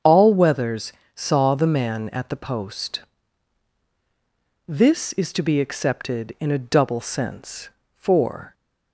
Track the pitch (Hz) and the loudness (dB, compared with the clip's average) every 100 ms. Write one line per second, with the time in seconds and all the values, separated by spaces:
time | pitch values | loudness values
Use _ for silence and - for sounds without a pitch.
0 | 156 170 214 190 170 139 117 110 - _ | 6 8 6 6 4 2 -2 -4 -10 _
1 | _ - - 147 135 139 160 147 120 110 | _ -14 -2 2 2 2 0 0 -2 -4
2 | 110 127 - 131 - 120 98 - - - | -6 -8 -8 -10 -6 -8 -8 -10 -12 -12
3 | _ _ _ _ _ _ _ _ _ _ | _ _ _ _ _ _ _ _ _ _
4 | _ _ _ _ _ _ - 147 254 330 | _ _ _ _ _ _ -12 4 4 4
5 | - - 175 - 139 143 139 - 143 123 | -4 -6 -4 -4 0 0 -2 -2 -4 -4
6 | - 117 113 - 147 143 120 156 135 120 | -6 -8 -8 -8 -4 -4 0 2 2 -4
7 | - - 120 - - - - _ _ _ | -6 -6 -6 -8 -16 -18 -18 _ _ _
8 | - 180 123 - - _ _ _ _ | 2 2 2 -6 -16 _ _ _ _